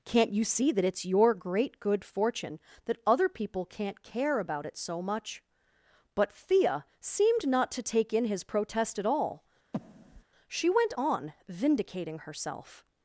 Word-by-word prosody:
Can't 225 -1 +4
you 210 +2 +2
see 255 +6 +3
that 190 - +1
it's 185 -1 -1
your 205 +6 +6
great 195 +6 -2
good 205 -2 0
fortune 215 -6 -2 0.3
that 230 - -2
other 250 - +5
people 200 - -6
can't 200 +3 -7
care 265 +5 -1
about 155 -6 -4
it - - -10
so 170 -1 -5
much?" 210 +4 -5 0.7
But - - +2
Thea 380 0 +2
seemed 450 +2 +2
not 255 -2 +2
to 250 - -5
take 225 0 +1
in 220 +2 +2
his 200 -6 -2
protest 220 +1 -2
at 205 - -3
all. 285 +7 0 1.0
She 345 +1 +2
went 465 +2 +3
on 250 - -1 0.2
vindicating 185 - -1
herself. 155 0 -10
220 Hz, 155 wpm, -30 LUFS, 185-255 Hz, 1.0 s, your